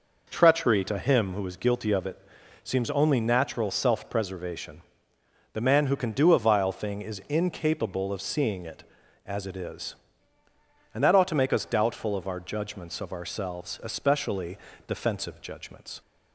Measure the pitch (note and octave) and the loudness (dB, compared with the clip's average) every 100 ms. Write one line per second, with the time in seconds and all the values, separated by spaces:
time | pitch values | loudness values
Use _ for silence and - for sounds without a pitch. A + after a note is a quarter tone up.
0 | _ _ _ - E3+ D#3+ B2+ G#2 F#2+ G2+ | _ _ _ 6 6 8 4 4 2 -2
1 | B2 C3 G2 F#2+ F#2+ F2+ B2 B2 A2 G2 | 4 4 2 -4 -6 0 0 2 2 2
2 | F#2 - - - - - - C3 A2+ C#3+ | 0 -10 -20 -20 -20 -18 -4 -2 0 2
3 | D3+ C3 A2+ A#2+ C3+ - G#2+ - B2+ A2+ | 4 2 2 2 0 -2 -2 0 0 0
4 | - A#2 F#2+ F#2 F2 E2 - D#2 - _ | -2 -2 -2 -6 -6 -6 -10 -16 -20 _
5 | _ _ _ _ _ A2 B2 C#3+ C#3 C#3 | _ _ _ _ _ -2 2 4 2 0
6 | A#2 A2 E3 D3+ A2 G#2 F#2+ - G#2 G2+ | -2 2 4 6 6 4 2 -2 -6 -6
7 | G2+ G2+ - D3+ F3+ - D#3 D#3+ A2 F#2+ | -8 -10 -4 -2 -2 -2 -2 -2 -2 -2
8 | G2 G2 - - C3 F#2+ E2+ D#2 - _ | -4 -4 -4 -2 -2 -2 -8 -14 -20 _
9 | _ _ - G2+ F#2+ F#2 E2+ E2 - - | _ _ -6 -6 -4 -6 -8 -10 -14 -14
10 | _ _ _ _ _ _ _ _ _ - | _ _ _ _ _ _ _ _ _ 0
11 | D3 F#3+ F3+ D#3 C3 A#2 - A2 A2 - | 4 6 4 2 2 0 0 2 0 0
12 | A2 G2+ F#2+ F2+ F2 G#2+ G2+ G2+ E2+ - | -4 -2 -4 -6 -6 -6 -6 -8 -10 -10
13 | F#2 F2+ F2 - F#2 F2 - - - - | -8 -8 -8 -6 -6 -6 -10 -10 -8 -2
14 | C#3 D3 - G2 E2+ G2 - - - G#2 | 0 0 0 -4 -6 -10 -16 -20 -8 -2
15 | A#2 G2+ - - - D#2 - - - - | -2 -2 -8 -10 -14 -14 -14 -16 -16 -16
16 | _ _ _ | _ _ _